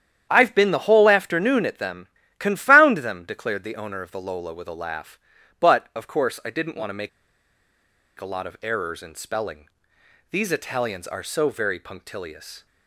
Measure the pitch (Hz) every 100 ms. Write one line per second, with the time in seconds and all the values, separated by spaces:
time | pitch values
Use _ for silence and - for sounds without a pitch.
0 | _ _ _ 220 254 - 202 143 - 220
1 | 208 202 - 170 214 269 139 - 95 90
2 | 90 _ _ _ 202 196 - 285 294 185
3 | 117 90 87 104 120 101 101 110 107 98
4 | 90 98 95 90 85 82 87 82 82 78
5 | - - _ _ _ _ 170 123 - 117
6 | - 156 127 - 113 117 160 - 107 101
7 | 104 _ _ _ _ _ _ _ _ _
8 | _ - 95 92 92 85 110 113 85 82
9 | 85 78 - 110 101 76 80 _ _ _
10 | _ _ _ 180 214 165 - 131 120 95
11 | - 92 - - 151 113 104 87 - 95
12 | - 104 85 78 - - _ _